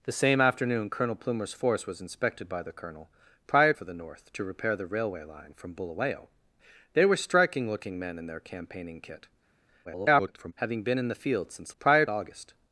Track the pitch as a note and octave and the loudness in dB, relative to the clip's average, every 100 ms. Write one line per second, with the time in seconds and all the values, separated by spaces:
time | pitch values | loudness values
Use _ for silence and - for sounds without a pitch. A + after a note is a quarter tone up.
0 | - - C#3 C3+ C3 - B2 A#2 G#2 - | -6 2 4 6 4 4 0 0 -2 -2
1 | B2 G#2+ - A#2 G2+ - B2+ G#2+ - F2 | -2 -2 -2 -2 -4 -2 0 0 -4 -10
2 | F#2 - A#2+ - F#2 F2+ A2+ - E2+ D#2 | -12 -2 -2 -2 -8 -6 -6 -10 -12 -12
3 | D#2+ _ _ _ - C#3+ D3+ D3+ F2 E2+ | -18 _ _ _ 2 6 6 4 -6 -10
4 | E2 D2 _ - F#2+ F2+ A2 G2+ F2+ G#2+ | -12 -16 _ -8 -8 -4 -2 -2 -2 -2
5 | A2+ F2 D#2 D2+ D2+ - F2+ E2+ F2+ E2 | -2 -6 -12 -16 -20 -16 -14 -10 -8 -2
6 | C3 - - _ _ _ - - _ D3+ | -2 -4 -12 _ _ _ -20 -20 _ 4
7 | G3 F#3+ - F3+ F3 C#3 A#2 G#2 G#2 F2+ | 4 4 4 4 4 2 -2 -4 -4 -6
8 | F2+ E2 E2 D#2+ - F#2 E2+ F#2 E2+ E2 | -6 -6 -8 -10 -10 -12 -10 -10 -12 -12
9 | - D#2 - _ _ _ _ _ F2+ E2+ | -16 -18 -18 _ _ _ _ _ -12 -4
10 | G2+ D3 F#2+ - F2 - A2+ A#2 G#2 B2+ | 4 4 2 -8 -16 -8 -4 -2 0 0
11 | B2 A2 C#3+ A2+ D#2+ - - - C#3+ D3+ | -2 -4 -2 -2 -2 -12 -18 0 4 6
12 | D3 G#2 F2+ - - _ _ | 4 -2 -6 -14 -20 _ _